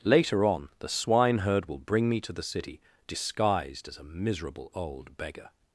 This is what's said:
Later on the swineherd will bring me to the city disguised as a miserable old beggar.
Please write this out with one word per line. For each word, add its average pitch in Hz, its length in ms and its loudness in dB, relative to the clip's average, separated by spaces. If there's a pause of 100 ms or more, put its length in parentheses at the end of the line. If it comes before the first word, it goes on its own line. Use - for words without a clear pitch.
Later 110 420 6
on 78 240 0 (100)
the - 100 -8
swineherd 113 800 2
will 73 100 -6
bring 113 300 2
me 117 140 0
to - 100 -12
the 85 100 -6
city - 380 -8 (260)
disguised 85 800 -2
as 71 120 -14
a 71 60 -14
miserable 82 720 -4
old 69 440 -8
beggar. - 320 -10 (240)